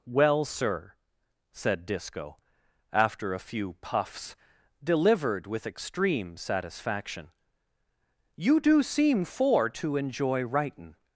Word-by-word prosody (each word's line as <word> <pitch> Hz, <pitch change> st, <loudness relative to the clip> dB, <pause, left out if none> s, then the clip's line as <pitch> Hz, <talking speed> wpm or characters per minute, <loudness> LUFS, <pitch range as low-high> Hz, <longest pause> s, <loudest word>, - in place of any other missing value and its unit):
"Well, 145 Hz, +4 st, +4 dB
sir," -, -, -3 dB, 0.6 s
said 85 Hz, -, -2 dB
Disco, -, -, -7 dB, 0.5 s
after 105 Hz, -3 st, +2 dB
a 95 Hz, -, -10 dB
few 100 Hz, -5 st, -5 dB
puffs -, -, -4 dB, 0.5 s
delivered 170 Hz, -, +3 dB
with 110 Hz, +2 st, -6 dB
extreme 140 Hz, -, -2 dB
satisfaction, 95 Hz, +4 st, -5 dB, 1.1 s
"you 275 Hz, -, +4 dB
do 305 Hz, -1 st, +6 dB
seem 280 Hz, -7 st, +3 dB
for 260 Hz, +8 st, +3 dB
to 150 Hz, -4 st, -3 dB
enjoy 130 Hz, -1 st, -1 dB
writin'. 125 Hz, -, -3 dB
140 Hz, 100 wpm, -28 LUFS, -, 1.1 s, do